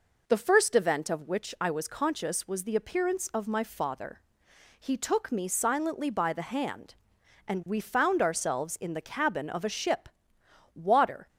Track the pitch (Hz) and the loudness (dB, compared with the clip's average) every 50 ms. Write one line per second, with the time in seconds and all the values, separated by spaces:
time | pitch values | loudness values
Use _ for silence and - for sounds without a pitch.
0 | _ _ _ _ _ _ 233 208 - - 381 427 381 - - 226 170 170 151 143 | _ _ _ _ _ _ 2 2 6 6 6 8 6 6 4 4 4 4 0 0
1 | 156 - 170 151 147 - 180 214 - - - _ 175 180 151 151 156 - - - | 0 -2 -4 -4 -2 -4 -4 -4 -4 -8 -6 _ -2 0 0 -2 -4 -6 -4 -2
2 | 285 320 302 - - 156 160 - - - 190 190 185 220 214 214 208 - - 359 | -2 -2 0 -2 -4 -4 -4 -4 -4 -4 -6 -4 -4 0 0 -2 -2 0 -2 0
3 | 359 359 370 381 - - - 220 208 220 214 220 226 - - - 156 139 131 - | 2 2 0 -2 -4 -4 -4 -4 -2 0 -2 -2 -2 -4 -4 -4 -4 -4 -2 -6
4 | - - - - _ _ _ _ _ _ - - - - - _ - - 269 247 | -10 -12 -12 -16 _ _ _ _ _ _ -20 -20 -20 -20 -20 _ -4 -4 -2 -2
5 | - - 381 440 - - 254 196 180 180 - - - 226 262 294 311 320 - - | 0 0 0 0 2 0 -2 -2 -2 -2 -2 0 2 2 2 2 0 -2 -2 -2
6 | 294 285 214 196 170 165 160 170 160 - 220 277 277 165 92 95 - - - _ | -4 -2 0 2 0 0 0 -2 -4 -4 -4 -2 -2 -4 -6 -8 -14 -20 -20 _
7 | _ _ _ _ _ _ - - _ - 196 185 175 175 208 220 - - - 247 | _ _ _ _ _ _ -20 -18 _ -4 -4 -4 -2 -2 -4 -4 -4 -2 0 2
8 | 285 349 392 339 208 165 165 - - 165 131 127 151 170 - - 185 170 160 156 | 4 4 4 4 4 2 2 0 0 0 0 0 -2 -4 -6 -8 -6 -6 -6 -6
9 | - - - 262 302 302 190 139 147 156 - 175 175 220 - - - 349 277 - | -8 -8 -4 0 0 0 0 -2 -4 -4 -4 -4 -2 -4 -4 -2 0 0 -2 -2
10 | _ - _ _ _ _ _ _ _ _ - - _ _ _ - 165 185 226 277 | _ -20 _ _ _ _ _ _ _ _ -20 -20 _ _ _ -6 2 4 6 6
11 | 269 - - - - _ _ | 6 4 0 -14 -16 _ _